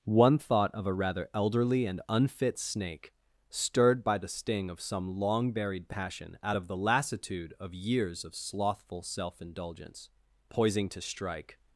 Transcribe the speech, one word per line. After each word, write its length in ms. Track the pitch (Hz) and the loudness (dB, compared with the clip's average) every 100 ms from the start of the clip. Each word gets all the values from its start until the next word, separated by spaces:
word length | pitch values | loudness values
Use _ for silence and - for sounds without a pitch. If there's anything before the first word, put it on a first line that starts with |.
One 360 | - 110 120 147 | 4 8 8 6
thought 340 | - 110 101 | 4 2 2
of 140 | 107 98 | 0 -2
a 60 | |
rather 360 | 95 95 90 - | 0 0 -2 -4
elderly 520 | 107 104 117 123 127 | 0 2 2 2 2
and 160 | 110 92 - | 0 -4 0
unfit 500 | 110 131 - 127 - | 2 2 2 -2 -2
snake, 540 | - 107 92 80 - _ _ _ _ | -6 -4 -6 -8 -16 _ _ _ _
stirred 540 | - - 135 120 127 | -6 0 6 6 6
by 140 | 110 104 | 0 0
the 100 | 92 | -2
sting 420 | - - 107 92 | -8 -4 -2 -4
of 100 | 87 | -8
some 400 | - 98 92 95 | -6 -4 -4 -2
long 320 | 101 113 123 | 0 2 0
buried 380 | 110 101 95 85 | -2 -4 -6 -8
passion 480 | 98 95 - 82 82 | -8 -6 -8 -14 -8
out 160 | 104 | -2
of 120 | 104 87 | -2 -2
the 100 | 95 | -2
lassitude 800 | 104 127 143 110 - 92 82 - | 2 2 0 -8 -6 -8 -8 -12
of 140 | 95 | -12
years 500 | 90 101 123 95 85 | -8 0 0 0 -4
of 120 | 82 | -12
slothful 680 | - - 98 101 101 _ 90 | -10 -8 -2 -2 -2 _ -10
self 380 | - - 87 - | -8 -6 -6 -8
indulgence, 680 | 85 85 87 82 82 - - _ _ _ _ | -12 -8 -10 -10 -16 -16 -20 _ _ _ _
poising 400 | - 110 104 98 | 2 4 4 -2
to 100 | 95 | -4
strike.... 580 | - - 95 80 - - _ | -10 -6 -6 -6 -10 -20 _